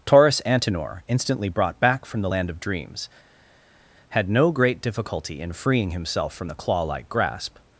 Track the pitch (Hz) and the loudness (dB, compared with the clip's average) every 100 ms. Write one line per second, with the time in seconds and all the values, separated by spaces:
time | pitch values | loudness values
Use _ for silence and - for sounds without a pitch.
0 | - 143 147 135 110 123 120 87 64 87 | 8 8 8 4 0 0 2 -2 -4 -12
1 | - 123 - 127 101 90 90 - 123 131 | -2 -2 0 -2 -2 0 -2 2 0 0
2 | - 113 95 95 90 85 101 90 69 - | -6 -4 -2 -2 -2 -6 -6 -6 -8 -14
3 | - - _ _ _ _ _ _ _ _ | -16 -18 _ _ _ _ _ _ _ _
4 | _ 113 95 113 165 143 127 123 123 110 | _ -2 2 4 4 4 2 2 -4 -4
5 | 104 85 - 73 85 85 135 131 95 85 | -6 -6 -6 -8 -8 -4 0 2 0 -4
6 | 82 - 76 - 87 76 - 90 78 69 | -4 -4 -4 -6 -10 -6 -2 -2 -2 -6
7 | 60 117 85 58 - - _ | -4 -2 -2 -4 -14 -16 _